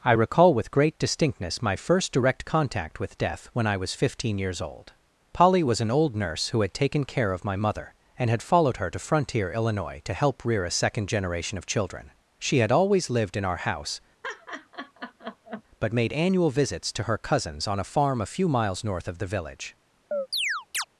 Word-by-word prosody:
I - - +6
recall 165 +10 +7
with - - -2
great 145 +2 +3
distinctness - - -1
my - - +1
first 180 +2 +2
direct 130 -2 +1
contact 140 - -2
with - - -7
death - - -4
when 120 -2 -1
I 105 -1 +2
was 95 -1 -4
fifteen 105 -4 -2
years 95 -3 -4
old: - - -12 0.4
Polly 180 +1 +7
was 120 -6 +1
an 110 - 0
old 150 -2 +2
nurse 105 - -1
who 115 -4 +1
had 95 -3 -1
taken 140 +2 0
care 100 -6 -1
of 90 - -8
my 100 -1 -2
mother 105 +1 -3 0.2
and 125 -2 0
had 115 -2 +1
followed 175 -2 +4
her - - -3
to - - -7
frontier 130 - -1
Illinois 100 -11 -3
to - - -4
help 140 -4 0
rear 110 -6 +1
a 85 - -5
second 100 +2 0
generation 90 -6 -2
of - - -12
children. - - -4 0.3
She - - +2
had 110 - +3
always 185 -3 +4
lived 110 -5 -1
in 100 - -2
our 90 -2 -2
house, - - -4 1.8
but - - -1
made 115 -2 +1
annual 170 0 +3
visits 140 -7 -1
to - - -4
her - - -1
cousins 75 +2 -2
on 100 -1 -2
a 95 - -6
farm 140 -5 +1
a 100 - -4
few 190 - -1
miles 110 - 0
north 95 -5 -5
of 85 - -8
the 100 +1 -7
village. 80 -10 -7
115 Hz, 195 wpm, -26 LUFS, 95-145 Hz, 1.8 s, recall